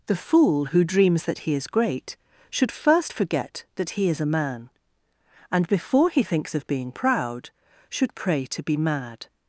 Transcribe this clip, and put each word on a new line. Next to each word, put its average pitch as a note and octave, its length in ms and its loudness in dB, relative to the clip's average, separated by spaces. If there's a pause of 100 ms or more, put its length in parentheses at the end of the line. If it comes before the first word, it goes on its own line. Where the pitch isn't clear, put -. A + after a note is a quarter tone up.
The G3+ 80 2
fool F3 500 4
who F3 180 4
dreams F3+ 420 4
that - 140 -4
he D#3+ 140 -2
is C#3+ 140 -4
great G#3 500 -2 (320)
should - 220 0
first D#4+ 420 2
forget - 520 -4 (120)
that F3 160 -6
he G3 180 0
is D#3 100 -2
a D#3 60 -2
man, C#3 440 -4 (800)
and F3+ 160 2
before C4 420 2
he B3 140 2
thinks D#3+ 320 -4
of D3 120 -4
being B2+ 240 -4
proud, B2+ 580 -4 (400)
should - 260 -4
pray C#3+ 300 -2
to - 180 -8
be D3+ 140 0
mad C#3 500 -4 (200)